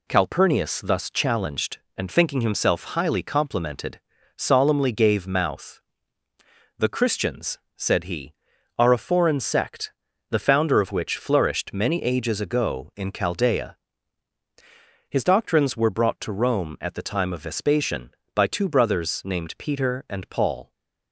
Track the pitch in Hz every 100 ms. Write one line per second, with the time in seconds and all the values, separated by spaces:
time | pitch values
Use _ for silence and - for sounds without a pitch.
0 | _ 107 95 - 185 123 78 - 95 92
1 | - - 139 117 90 71 - - _ -
2 | 95 - 170 135 117 104 101 87 - 165
3 | 180 104 - 143 151 98 80 71 67 -
4 | _ _ _ - - 131 143 143 135 107
5 | 110 104 87 92 85 69 - - _ _
6 | _ _ _ _ _ _ _ - 127 -
7 | 247 - 90 64 - - _ _ - 87
8 | 92 80 69 _ _ _ _ - 120 123
9 | - 180 170 143 - 135 85 - - _
10 | _ _ _ 110 - 139 156 120 98 95
11 | 85 - - 143 90 69 - 98 113 165
12 | 123 127 117 104 95 123 98 65 69 -
13 | 98 - 92 90 120 90 65 - _ _
14 | _ _ _ _ _ _ - - _ _
15 | _ 139 - 185 - 160 139 - 113 98
16 | 117 - - 98 123 110 80 76 87 92
17 | - 101 92 87 80 - - 151 143 69
18 | 62 _ _ - 101 - 196 139 113 92
19 | 82 - 95 90 82 - - 139 131 127
20 | - 98 - - 95 62 65 _ _ _
21 | _